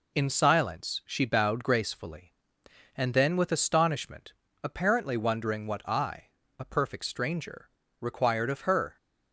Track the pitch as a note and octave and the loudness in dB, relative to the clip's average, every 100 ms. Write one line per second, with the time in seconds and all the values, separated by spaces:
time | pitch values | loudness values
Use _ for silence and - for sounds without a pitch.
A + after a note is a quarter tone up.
0 | _ D3+ C#3 - D3 E3 A2 E2+ - - | _ -2 0 4 4 4 2 -6 -10 -10
1 | - - B2+ A#2 G#2+ A#2 B2+ A#2+ G#2 - | -10 -2 2 2 2 0 2 2 0 -8
2 | F2 D#2 - _ _ _ - - - - | -12 -12 -18 _ _ _ -20 -20 -16 -4
3 | C3 B2+ C#3+ F3+ F3 D#3+ - D#3+ E3 C#3 | 2 4 4 2 2 0 2 4 4 0
4 | - - - _ _ _ D3 - F#3 A#3 | -6 -14 -18 _ _ _ -10 -2 0 0
5 | C#3+ A#2+ A2+ A2+ A2 G#2+ G#2+ G#2 - A#2 | 0 -2 0 0 -2 -4 -4 -6 -2 -2
6 | C3 E2 - _ _ - B2+ D3 C#3 - | -2 -8 -18 _ _ -16 -2 -2 0 -4
7 | - - B2+ E3+ - - - _ _ _ | -8 -4 -4 -4 -6 -14 -18 _ _ _
8 | A#2 - B2 A2+ A#2+ C#3 - F#3 F#2 - | -8 0 0 2 -2 -2 0 0 0 -10
9 | _ _ _ | _ _ _